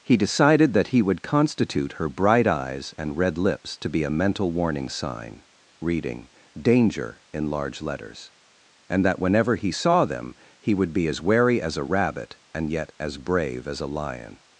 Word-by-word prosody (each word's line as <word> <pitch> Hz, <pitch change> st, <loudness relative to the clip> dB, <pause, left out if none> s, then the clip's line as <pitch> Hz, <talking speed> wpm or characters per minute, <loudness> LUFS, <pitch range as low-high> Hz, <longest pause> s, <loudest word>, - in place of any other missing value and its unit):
He 125 Hz, -, +5 dB
decided 150 Hz, +9 st, +5 dB
that -, -, +3 dB
he 125 Hz, -2 st, +4 dB
would 95 Hz, -4 st, 0 dB
constitute 145 Hz, -, 0 dB
her -, -, -4 dB
bright 110 Hz, +4 st, +4 dB
eyes 65 Hz, -4 st, -3 dB
and 75 Hz, -1 st, -6 dB
red 90 Hz, -2 st, +1 dB
lips 95 Hz, +3 st, -2 dB
to -, -, -5 dB
be 80 Hz, -, -1 dB
a 75 Hz, -, -2 dB
mental 95 Hz, +2 st, 0 dB
warning 80 Hz, -6 st, -2 dB
sign -, -, -8 dB, 0.4 s
reading 80 Hz, -7 st, -4 dB, 0.3 s
"Danger" 115 Hz, -3 st, +2 dB
in 75 Hz, 0 st, -4 dB
large 70 Hz, -3 st, -5 dB
letters, -, -, -9 dB, 0.6 s
and 95 Hz, +2 st, +3 dB
that 95 Hz, -2 st, +2 dB
whenever 110 Hz, +6 st, +3 dB
he 100 Hz, -3 st, -3 dB
saw 170 Hz, -, +4 dB
them 60 Hz, -, -6 dB, 0.2 s
he -, -, 0 dB
would 95 Hz, -4 st, 0 dB
be 85 Hz, 0 st, 0 dB
as 75 Hz, -1 st, -4 dB
wary 115 Hz, +6 st, +4 dB
as 80 Hz, -1 st, -4 dB
a 70 Hz, -, -3 dB
rabbit -, -, -2 dB, 0.2 s
and 80 Hz, 0 st, -4 dB
yet 80 Hz, -1 st, -4 dB
as 75 Hz, -2 st, -6 dB
brave 70 Hz, -5 st, -2 dB
as -, -, -7 dB
a -, -, -5 dB
lion. 70 Hz, -4 st, -8 dB
85 Hz, 180 wpm, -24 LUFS, 75-105 Hz, 0.6 s, He